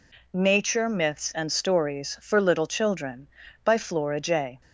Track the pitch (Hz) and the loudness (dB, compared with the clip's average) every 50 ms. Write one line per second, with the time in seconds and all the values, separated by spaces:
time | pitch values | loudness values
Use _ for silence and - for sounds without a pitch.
0 | _ _ - - _ _ - 180 190 190 196 208 202 - - 233 226 226 220 180 | _ _ -20 -20 _ _ -2 2 4 4 4 4 2 0 -2 -2 -2 -2 0 0
1 | 160 151 147 - - - - 156 160 156 - - - 190 185 170 151 147 143 139 | 0 0 -2 -4 -8 -8 -6 -6 -4 -4 -4 -2 0 2 2 2 2 0 -4 -6
2 | 143 - - - - - 214 208 202 185 165 160 156 - - - - 214 196 160 | -8 -10 -12 -14 -6 0 2 4 4 4 2 2 0 -2 -2 -2 0 0 0 -2
3 | 147 135 120 123 143 - _ - - - - _ _ 214 226 220 - - 180 160 | -6 -10 -10 -12 -18 -20 _ -20 -20 -20 -20 _ _ 2 2 2 0 -2 -2 -2
4 | 147 147 147 151 147 165 170 156 139 127 127 131 _ _ | 0 0 -2 -4 0 0 0 0 0 -4 -10 -16 _ _